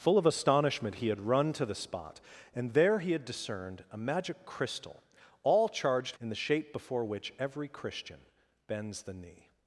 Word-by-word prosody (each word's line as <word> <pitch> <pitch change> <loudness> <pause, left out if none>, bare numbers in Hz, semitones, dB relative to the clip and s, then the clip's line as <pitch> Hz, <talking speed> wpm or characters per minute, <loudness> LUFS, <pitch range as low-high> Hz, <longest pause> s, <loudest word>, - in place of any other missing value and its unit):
Full 175 +5 +6
of 195 - +5
astonishment 145 - +4
he 110 +4 -1
had 105 -2 -1
run 135 +8 +3
to 145 -2 -1
the - - -5
spot, - - -8 0.3
and 120 -1 -4
there 200 +8 +7
he 185 -4 -2
had 160 -4 0
discerned 95 -6 -7
a 105 - -12
magic 170 +10 -3
crystal, - - -5 0.4
all 220 +1 +6
charged 130 -10 0
in 115 -2 -7
the - - -5
shape 150 +6 0
before 125 -2 -3
which 105 -2 -5
every 140 +2 -4
Christian 155 +2 -9 0.5
bends 105 -2 -6
the 95 - -11
knee. 90 -2 -18
130 Hz, 180 wpm, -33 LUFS, 105-150 Hz, 0.5 s, there